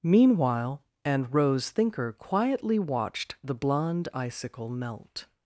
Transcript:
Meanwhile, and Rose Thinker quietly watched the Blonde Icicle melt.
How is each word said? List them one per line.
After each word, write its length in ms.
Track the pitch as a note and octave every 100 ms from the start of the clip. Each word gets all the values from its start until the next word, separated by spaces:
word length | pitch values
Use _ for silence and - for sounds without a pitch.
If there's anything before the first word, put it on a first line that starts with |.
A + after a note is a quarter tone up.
Meanwhile, 800 | E3+ G3+ C4 G3+ B2+ A#2+ A#2+ C#3+ _ _
and 280 | D3 C#3 B2
Rose 360 | D3 C#3+ C3 -
Thinker 400 | - A3+ F3+ A#2
quietly 680 | - - F#3+ B3 C4+ A3 A3
watched 560 | E3 B2 G#2+ - - -
the 120 | C3
Blonde 540 | B2 C#3 C#3+ D#3+ E3+ E3+
Icicle 560 | C3 B2 - B2 - A#2
melt. 560 | B2 B2 A2 - - - _